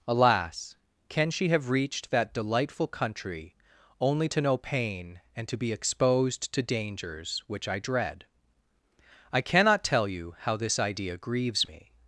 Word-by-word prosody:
Alas, 115 -10 +3 0.3
can 155 0 +2
she 175 +2 0
have 160 -6 +2
reached 135 +2 -1
that - - +2
delightful 120 +7 -1
country 90 - -6 0.4
only 145 +5 +2
to 155 - 0
know 135 -3 +3
pain 100 -9 -4
and 115 -1 -8
to - - -4
be 120 -2 -2
exposed 130 +3 +2
to 135 - 0
dangers 100 -9 -5
which - - -7
I - - -2
dread! - - -3 1.1
I 125 - +3
cannot 200 +8 +6
tell 110 - +3
you 85 -3 -9
how 110 -2 -1
this 110 0 0
idea 100 -3 -2
grieves 120 +1 0
me. - - -22
120 Hz, 150 wpm, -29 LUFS, 100-135 Hz, 1.1 s, cannot